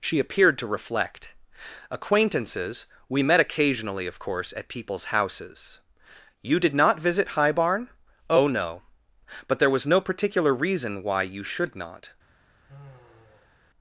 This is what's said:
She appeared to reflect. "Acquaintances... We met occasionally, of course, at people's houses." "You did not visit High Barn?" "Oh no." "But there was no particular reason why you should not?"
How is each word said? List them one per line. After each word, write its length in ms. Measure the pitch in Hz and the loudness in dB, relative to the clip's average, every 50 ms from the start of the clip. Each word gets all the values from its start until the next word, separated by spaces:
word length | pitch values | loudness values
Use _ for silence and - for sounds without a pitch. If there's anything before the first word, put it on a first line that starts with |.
She 160 | - - 170 | -4 0 0
appeared 400 | 147 123 - - 196 190 170 139 | 0 -2 0 2 4 4 4 4
to 100 | - 123 | 2 -4
reflect. 680 | 104 104 95 - - 113 110 92 - - - - - - - - _ - - - - - - - - | -4 -6 -6 -4 -4 -2 -2 -2 -2 -6 -16 -18 -20 -20 -20 -20 _ -20 -20 -18 -18 -18 -18 -12 -12
"Acquaintances... 960 | - - - - 202 208 220 208 - 139 113 - - 101 90 95 120 - - _ - _ - | -10 -10 -2 2 2 2 4 2 0 -2 -4 -4 -6 -6 -6 -6 -6 -8 -12 _ -20 _ -10
We 160 | _ 131 139 135 | _ 0 0 4
met 180 | 143 170 175 | 4 6 4
occasionally, 680 | 147 - - - 147 143 131 110 110 107 98 98 90 | 4 2 2 0 2 2 2 0 -4 -6 -6 -4 -6
of 120 | 90 - - | -6 -8 -8
course, 340 | - - 92 90 90 - - | -8 -4 -4 -4 -4 -6 -8
at 140 | - - _ | -10 -12 _
people's 420 | - 120 110 - 98 92 - - - | -12 -12 -8 -6 -8 -8 -6 0 0
houses." 680 | 107 104 92 - - 87 90 - - - - - - _ _ _ _ - - - - - - _ _ | 0 0 0 -4 -8 -10 -12 -14 -16 -16 -16 -18 -20 _ _ _ _ -20 -20 -20 -20 -20 -20 _ _
"You 200 | - 113 147 175 | 0 0 2 4
did 120 | 170 156 139 | 4 2 4
not 280 | 143 151 170 165 165 | 4 4 4 4 2
visit 340 | 156 175 170 190 190 - - | 0 0 0 0 -2 -2 0
High 160 | 156 147 147 | 2 2 2
Barn?" 380 | 151 156 165 170 185 214 247 - - _ _ _ _ _ _ - | 4 2 2 2 0 -2 -4 -10 -18 _ _ _ _ _ _ 2
"Oh 180 | - - 139 | 4 4 4
no." 360 | 147 127 107 90 85 82 92 _ _ _ _ _ _ _ _ _ - - - - - | 4 2 0 -2 -4 -6 -12 _ _ _ _ _ _ _ _ _ -20 -20 -20 -2 -4
"But 100 | 131 - | 2 4
there 100 | - 139 | 4 4
was 160 | 135 131 - | 4 2 2
no 140 | 143 170 190 | 2 2 2
particular 560 | 185 - 185 - - 202 - 185 160 147 135 | 2 0 -4 -2 -2 0 0 2 2 2 2
reason 480 | 120 147 185 196 165 123 107 101 98 95 | 2 0 -2 -2 -2 -2 -4 -6 -4 -2
why 200 | 104 95 95 95 | 0 0 0 0
you 200 | 95 95 98 98 | -2 -6 -10 -10
should 320 | - - - 175 - - | -8 -4 -4 -4 -6 -6
not?" 380 | 95 87 82 92 - - - _ _ _ _ _ _ _ _ _ _ _ _ 139 139 139 139 131 127 127 - - 113 113 113 - 110 _ _ _ _ _ _ _ _ | -12 -12 -12 -12 -18 -20 -20 _ _ _ _ _ _ _ _ _ _ _ _ -20 -20 -20 -20 -20 -20 -20 -20 -20 -20 -20 _ -20 _ _ _ _ _ _ _ _ _